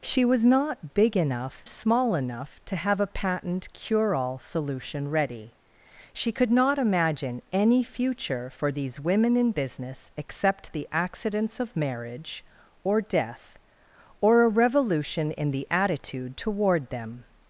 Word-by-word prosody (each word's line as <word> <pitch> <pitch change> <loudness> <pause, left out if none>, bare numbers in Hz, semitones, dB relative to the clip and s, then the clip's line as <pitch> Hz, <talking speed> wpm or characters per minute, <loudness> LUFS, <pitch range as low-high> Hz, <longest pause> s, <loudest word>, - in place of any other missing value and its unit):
She 255 -2 +3
was 245 -1 +3
not 260 - +3
big 215 +2 +4
enough 130 -7 -2
small 230 -1 +1
enough 130 -1 -5
to 195 - -4
have 200 +4 0
a 205 - +3
patent 185 -2 -4
cure 215 -3 0
all 130 0 -2
solution 140 0 -5
ready. 120 -7 -2 0.6
She 230 -2 -1
could 250 -1 +1
not 260 +4 +4
imagine 160 - 0
any 230 +6 +5
future 245 - -3
for 145 +2 -2
these 140 -1 -6
women 220 +9 +3
in 240 -1 +3
business 130 - -6
except 195 +6 -2
the 150 -3 -6
accidents 215 +6 -2
of 235 -8 -5
marriage 130 +1 -5 0.4
or 210 +3 +3
death 215 - -3 0.6
or 230 +3 +7
a 235 - +6
revolution 210 - +2
in 150 -2 -2
the 135 0 -4
attitude 140 -8 -1
toward 195 - 0
them. 120 -1 -9
180 Hz, 140 wpm, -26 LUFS, 135-225 Hz, 0.6 s, or